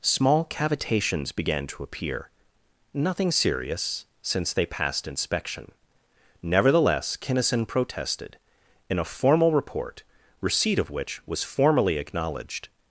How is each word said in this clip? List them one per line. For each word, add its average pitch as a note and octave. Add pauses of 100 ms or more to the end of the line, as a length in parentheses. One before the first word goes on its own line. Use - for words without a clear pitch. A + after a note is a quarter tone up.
Small D3
cavitations -
began D2+
to -
appear. - (640)
Nothing F3+
serious, C#2+ (160)
since -
they F2+
passed -
Inspection. - (680)
Nevertheless, G2
Kinnison B2
protested, - (520)
in F#2
a E2+
formal D#3+
report, D2+ (380)
receipt F#2+
of F2
which C#2+
was -
formally C3
acknowledged. D2+ (220)